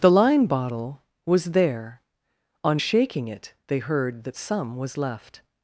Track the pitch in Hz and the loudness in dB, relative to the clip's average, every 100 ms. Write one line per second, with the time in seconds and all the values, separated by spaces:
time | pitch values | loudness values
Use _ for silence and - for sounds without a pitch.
0 | 185 185 240 294 214 131 127 117 120 143 | 6 6 6 4 2 0 -2 -6 -8 -12
1 | _ _ - 180 175 180 170 117 113 120 | _ _ 0 0 2 0 0 -2 -10 -18
2 | _ _ _ _ _ _ 151 151 - 220 | _ _ _ _ _ _ 0 0 2 2
3 | 254 151 113 101 - _ _ 139 123 147 | 2 -2 -8 -10 -16 _ _ -4 -2 -2
4 | 127 117 123 - - 208 120 123 131 - | -2 -6 -12 -12 -6 -4 -4 -6 -8 -4
5 | 139 110 - - _ _ | -6 -6 -14 -20 _ _